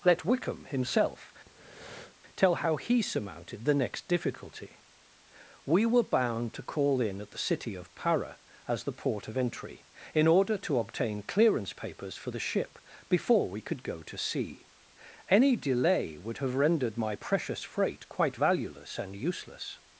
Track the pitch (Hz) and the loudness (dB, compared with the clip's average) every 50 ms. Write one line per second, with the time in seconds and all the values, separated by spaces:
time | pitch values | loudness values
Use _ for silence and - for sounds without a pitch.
0 | - 180 175 - - 170 254 247 - - - - - - 147 131 123 - - 220 | 6 6 4 4 4 0 0 2 0 -4 -6 -6 -6 -4 -2 -2 -2 2 4 2
1 | 208 - - - - - - - - - - - - - - - - - - - | 2 2 0 -8 -18 -20 -20 -20 -20 -20 -20 -20 -20 -20 -20 -18 -16 -16 -14 -16
2 | - - - _ - - - - 190 185 170 - - 165 160 139 - - 240 247 | -16 -18 -20 _ -20 -18 2 4 4 4 4 2 0 0 0 0 0 2 2 2
3 | 214 - - 143 104 98 78 82 87 - - 104 117 143 143 143 127 - - - | 2 0 -2 -4 -4 -4 -10 -12 -12 -12 -12 -2 2 2 4 4 2 0 -2 -8
4 | - - 175 165 - 139 - - - 85 - - 104 - - - - - - _ | -2 -2 -2 0 0 -4 -4 -4 -14 -14 -12 -14 -14 -14 -16 -20 -20 -20 -20 _
5 | _ - - _ - - - - - - - - - 135 156 196 226 233 233 247 | _ -20 -20 _ -20 -20 -20 -20 -20 -20 -20 -12 -2 2 2 4 4 4 4 2
6 | 202 - - 139 127 120 117 113 120 113 - - 127 - - 151 143 143 139 127 | 4 4 2 2 2 2 0 -2 -2 -4 -6 -8 -10 -4 -2 0 2 2 2 2
7 | 120 104 95 98 104 - - - - - 170 - - 117 98 90 90 - - - | 2 0 0 -4 -8 -10 -8 -8 -2 -2 -2 -2 -2 -6 -6 -8 -10 -14 -16 -4
8 | - 170 170 135 87 69 - - - - - - - - 120 110 - - 127 - | 0 2 2 2 0 -4 -10 -16 -20 -20 -20 -14 -4 -4 -4 -2 -2 -6 -6 -2
9 | - 135 110 104 - - 110 131 127 120 - - - - - - - - - - | -2 -2 -2 -2 -6 -4 -2 0 0 0 -2 -6 -12 -12 -14 -16 -20 -20 -20 -20
10 | - - - 156 156 160 165 185 196 196 220 196 - - 151 120 107 101 - - | -20 -2 2 4 6 6 6 6 4 2 -2 -4 -2 0 0 0 0 -2 -4 -4
11 | 135 110 107 104 104 - - 190 226 226 185 123 101 - - - - 95 82 - | -2 -2 -2 -4 -6 -2 4 6 6 6 6 2 -2 -6 -8 -8 -10 -10 -8 -8
12 | 101 95 - - - 123 107 117 - - - 208 - - - - - - - - | -10 -10 -10 -8 -8 -6 -6 -4 -6 -2 -2 -2 -2 -4 -8 -20 -20 -20 -20 -20
13 | - - 180 - - - 240 196 127 92 92 110 - - 160 127 - - 90 82 | -2 0 0 0 4 4 4 4 4 0 -4 -8 -4 -4 -6 -4 -4 -6 -8 -6
14 | 82 - - 95 - - - 147 113 85 73 - - - - - - - - - | -10 -10 -8 -6 -6 -4 -2 -2 -2 -4 -6 -12 -18 -20 -20 -20 -20 -20 -20 -20
15 | - - - - - - 185 220 262 277 254 156 - 143 127 123 131 170 190 151 | -20 -20 -20 -20 0 4 4 6 6 4 2 2 0 0 2 4 4 4 2 2
16 | 104 82 78 76 92 110 117 - 139 127 123 135 143 160 170 147 127 113 104 113 | 0 -4 -8 -8 -8 -8 -6 -4 -2 -2 2 2 4 4 4 2 0 -2 0 -2
17 | 113 107 107 - - - 196 185 - - 110 - - - - - 196 - 73 - | -2 -2 -4 -6 -2 -2 -2 -2 0 -4 -6 -6 -8 -8 -2 -2 -2 -2 -2 -8
18 | - - - - 170 139 - 110 139 165 190 156 117 82 71 71 76 - - - | -16 -12 -2 0 0 0 2 2 2 2 2 2 -2 -6 -8 -12 -14 -8 -6 -6
19 | 101 95 98 101 113 170 180 - - - 69 - - - - - - - - | -6 -6 -6 -4 -4 -4 -4 -4 -10 -14 -14 -12 -12 -12 -12 -16 -20 -20 -20